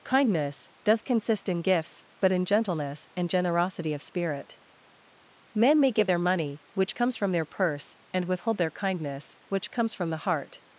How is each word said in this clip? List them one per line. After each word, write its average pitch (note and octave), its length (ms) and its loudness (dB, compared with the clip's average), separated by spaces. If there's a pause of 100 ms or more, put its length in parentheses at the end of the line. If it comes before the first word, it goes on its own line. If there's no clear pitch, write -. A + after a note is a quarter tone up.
Kindness F#3+ 640 0 (160)
does A3 160 4
consist A3 480 0
in E3+ 120 0
gifts, E3+ 420 0 (180)
but F#3 100 4
in F#3 140 2
gentleness E3 680 -2
and F3 140 -2
generosity F3 640 0
of C#3+ 80 -6
spirit. E3 580 -6 (920)
Men C4 260 4
may C#4 120 4
give G#3+ 160 2
their F3 140 2
money, F3 420 0 (140)
which F#3+ 220 0
comes A#3+ 220 -2
from G3 140 0
their E3+ 140 0
purse, D3+ 520 -2 (160)
and F3+ 120 -2
withhold F#3 320 -2
their E3 140 0
kindness, D#3 680 -6 (120)
which G3 220 -4
comes A3+ 240 -2
from E3 160 -2
the D#3+ 80 -4
heart. D3+ 440 -4 (160)